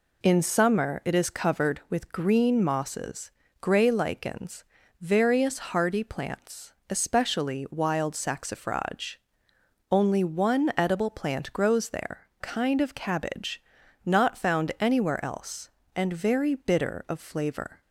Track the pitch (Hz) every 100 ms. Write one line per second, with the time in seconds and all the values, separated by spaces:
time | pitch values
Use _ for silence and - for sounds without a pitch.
0 | _ _ 185 180 165 - 226 208 139 147
1 | - 175 170 - 170 160 151 143 _ 170
2 | - - 170 226 240 247 170 135 139 -
3 | - - - _ _ _ - 196 233 226
4 | 160 175 - - - - _ _ _ _
5 | 170 208 233 254 269 262 - 175 175 202
6 | 220 - 139 - - - - _ _ 190
7 | - 240 247 - 143 135 135 151 160 156
8 | 151 147 - 139 - - - - - -
9 | - - _ _ _ _ _ _ _ 190
10 | 202 196 180 160 208 262 302 - 175 190
11 | 220 - 156 135 147 - 208 233 - -
12 | - - _ _ - - 254 269 277 -
13 | - 180 - - - - _ _ - _
14 | - 190 240 - 185 165 160 - 220 262
15 | 180 143 135 - - - - _ _ -
16 | 185 170 208 262 294 269 - 175 139 -
17 | - 160 - 160 151 - - - _